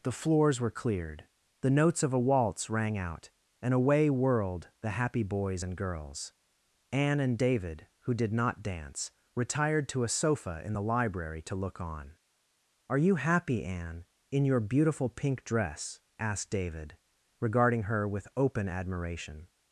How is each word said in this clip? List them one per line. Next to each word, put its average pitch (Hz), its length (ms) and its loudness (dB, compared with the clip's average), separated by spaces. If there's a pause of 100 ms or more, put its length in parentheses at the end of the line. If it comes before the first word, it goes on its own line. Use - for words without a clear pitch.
The 127 80 -2
floors 151 480 4
were 120 120 0
cleared. 85 560 -4 (340)
The 135 80 4
notes 151 320 4
of 143 100 2
a 131 80 2
waltz 123 520 2
rang 110 260 0
out, 87 320 -6 (320)
and 127 120 0
away 143 360 4
whirled 117 600 2 (120)
the 110 100 -4
happy 120 300 -2
boys 98 420 -2
and 92 160 -6
girls. 78 560 -6 (600)
Anne 143 260 2
and 127 180 2
David, 101 520 0 (120)
who 123 140 -2
did 110 180 0
not 117 300 0
dance, 80 480 -6 (240)
retired 151 540 0
to 127 160 0
a 110 40 -2
sofa 107 560 0
in 107 100 -2
the 104 100 -2
library 95 600 -2
to - 120 -6
look 95 260 -4
on. 76 360 -10 (680)
"Are 131 120 0
you 185 160 4
happy, 147 480 0
Anne, 85 420 -8 (240)
in 139 160 2
your 135 140 4
beautiful 131 500 0
pink 135 340 -2
dress?" 98 560 -4 (200)
asked 104 320 -4
David, 80 480 -4 (400)
regarding 120 440 4
her 104 240 0
with 101 200 -4 (100)
open 123 320 0
admiration. 85 760 -6 (240)